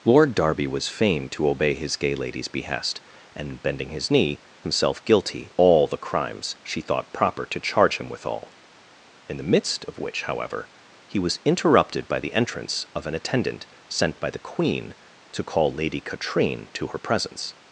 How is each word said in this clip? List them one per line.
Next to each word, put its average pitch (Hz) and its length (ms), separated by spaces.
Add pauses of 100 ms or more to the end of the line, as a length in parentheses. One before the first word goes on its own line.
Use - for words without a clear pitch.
Lord 135 300
Darby 78 320
was 67 220
fain 78 420
to 78 180
obey 71 280
his 71 200
gay 71 200
lady's 64 320
behest, - 540 (340)
and 69 260
bending 69 280
his 71 200
knee, 90 300 (220)
himself 76 460
guilty 87 520
all 85 280
the - 120
crimes 60 640
she - 180
thought - 320
proper - 320
to - 160
charge - 380
him 64 100
withal; - 460 (760)
in 73 80
the 67 80
midst 113 440
of - 120
which, - 240
however, 58 460 (400)
he 104 100
was 87 260
interrupted 127 640
by 65 140
the 73 120
entrance - 600
of - 100
an 78 100
attendant 82 520 (220)
sent - 320
by 80 100
the - 80
queen 80 560 (380)
to - 100
call 76 300
Lady 76 260
Katrine 67 720
to - 140
her - 120
presence. - 560 (180)